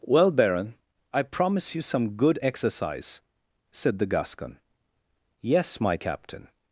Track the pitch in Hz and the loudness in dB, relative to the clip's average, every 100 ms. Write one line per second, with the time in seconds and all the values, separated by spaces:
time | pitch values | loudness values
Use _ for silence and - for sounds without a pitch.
0 | - 143 190 139 107 90 107 - _ _ | 4 4 6 4 4 2 -2 -10 _ _
1 | _ 135 139 - 185 196 - 165 151 131 | _ -4 -4 0 0 0 -2 -6 -2 -2
2 | 113 104 143 160 135 - 113 - 85 69 | -2 2 2 2 -2 -2 -4 -2 -6 -6
3 | - - _ _ _ _ _ - 131 98 | -8 -12 _ _ _ _ _ -2 -2 0
4 | 98 87 73 - 65 64 _ _ _ _ | 0 0 -2 -8 -12 -14 _ _ _ _
5 | _ _ _ _ - 165 170 - 104 85 | _ _ _ _ 0 2 2 0 0 0
6 | 85 73 - - - _ _ | -2 -8 -10 -16 -16 _ _